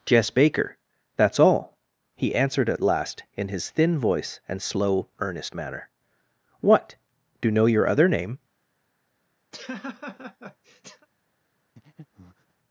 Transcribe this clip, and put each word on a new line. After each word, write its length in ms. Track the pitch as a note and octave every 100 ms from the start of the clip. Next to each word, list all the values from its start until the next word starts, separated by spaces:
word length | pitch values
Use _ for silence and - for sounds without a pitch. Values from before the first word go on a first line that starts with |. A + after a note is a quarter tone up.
"Jess 240 | - A#2 -
Baker 480 | - D3 - D2 - _ _ _
that's 240 | - G#2+ -
all," 380 | E3+ C#3 - _ _ _ _
he 200 | _ A#2+
answered 340 | A2+ C3+ C#3+ A2
at 120 | F2
last, 420 | G2 D#2+ D2+ - -
in 120 | - G2
his 220 | F#2+ -
thin 280 | - E3 D#3+
voice 420 | A2+ E2+ - - -
and 140 | F#2+
slow, 460 | - G2+ G2+ F#2+ - _
earnest 360 | G2+ E2+ -
manner. 360 | F2 C#2+ C2+ - _ _ _ _ _ _ _
"What! 340 | F#3 G#3+ - - _ _ _ _
do 100 | A2+
know 140 | G#2+
your 220 | A2+ A2 F2
other 200 | G#2+ F3+
name?" 320 | G2 F2+ C3 _ _ _ _ _ _ _ _ _ _ _ - - G#3+ C4+ G#3 C#4+ - B3+ _ - _ _ _ - - _ _ _ _ _ _ _ - D3+ - D3+ _ F2+ _ _ _ _